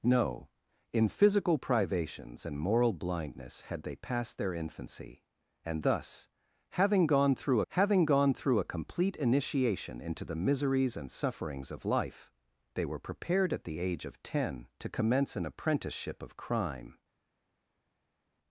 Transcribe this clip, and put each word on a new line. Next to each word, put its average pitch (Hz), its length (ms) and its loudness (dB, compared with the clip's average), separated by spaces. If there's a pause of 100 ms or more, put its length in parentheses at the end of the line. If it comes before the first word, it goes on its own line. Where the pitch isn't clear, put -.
No, 107 460 2 (420)
in 110 180 4
physical 196 500 4
privations 85 840 0
and 73 160 -4
moral 113 320 2
blindness 80 680 -6
had 80 220 -8
they 76 120 -6
passed - 440 -6
their 101 120 0
infancy: 71 720 -8 (420)
and 80 200 -2
thus, - 440 -2 (420)
having 190 360 4
gone 139 300 4
through 123 320 2
having 190 360 4
gone 139 300 4
through 123 260 2
a 95 60 2
complete 170 500 -2
initiation 123 840 0
into 82 240 -4
the 80 100 -4
miseries 131 640 0
and 71 120 -6
sufferings 73 640 -4
of 73 140 -8
life, 104 480 -2 (420)
they 90 100 0
were 76 140 -4
prepared 175 540 -2
at - 100 -4
the 80 160 -4
age 87 260 -2
of 71 180 -10
ten 82 440 -4 (120)
to - 100 -8
commence 123 480 0
an 87 100 -2
apprenticeship - 760 -4
of - 140 -10
crime. 71 640 -4 (1500)